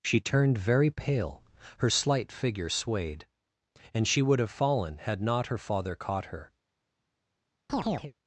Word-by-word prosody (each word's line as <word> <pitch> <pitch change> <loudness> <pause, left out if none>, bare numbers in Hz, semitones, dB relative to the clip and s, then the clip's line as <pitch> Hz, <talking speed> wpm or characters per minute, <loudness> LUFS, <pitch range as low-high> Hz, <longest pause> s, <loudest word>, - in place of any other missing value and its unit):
She 115 - +4
turned 135 +1 +3
very 120 +9 +4
pale; 135 -4 -3 0.3
her - - +2
slight 140 -5 +2
figure 100 -10 -3
swayed, 90 -10 -2 0.7
and 110 -1 +1
she 140 - +5
would 135 -1 +4
have 110 -3 0
fallen 115 - 0
had 105 +5 -4
not 120 +2 0
her 120 - -3
father 95 -3 -3
caught 95 +2 -5
her. - - -13
115 Hz, 140 wpm, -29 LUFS, 95-135 Hz, 0.7 s, she